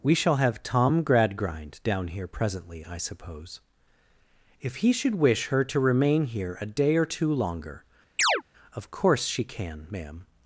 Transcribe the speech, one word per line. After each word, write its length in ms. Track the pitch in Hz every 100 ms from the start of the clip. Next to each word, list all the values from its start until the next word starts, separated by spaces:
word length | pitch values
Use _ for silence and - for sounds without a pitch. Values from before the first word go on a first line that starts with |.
We 120 | 135
shall 220 | 165 175 139
have 260 | 131 110
Tom 400 | - 127 127 165
Gradgrind 760 | 151 120 110 101 98 78 78 -
down 240 | 113 95 90
here 200 | 92 90
presently, 560 | - 110 92 85 82
I 140 | 80 85
suppose. 600 | - 95 87 78 80 - _ _ _ _ _ _ _ _ _ _
If 180 | 131 -
he 160 | 233
should 220 | 240 269
wish 320 | 202 143 110 -
her 160 | 135
to 140 | 131 143
remain 460 | 131 127 143 151
here 320 | 143 113 90 90
a 60 |
day 300 | 104 107 143
or 100 | 160
two 260 | 165 - 156
longer, 540 | 143 95 85 76 69 _ _ _ - - 480 - _ -
of 180 | - -
course 340 | - 190 139 -
she 200 | - 113
can, 420 | - 87 76 78
ma'am. 360 | 98 76 82 87 _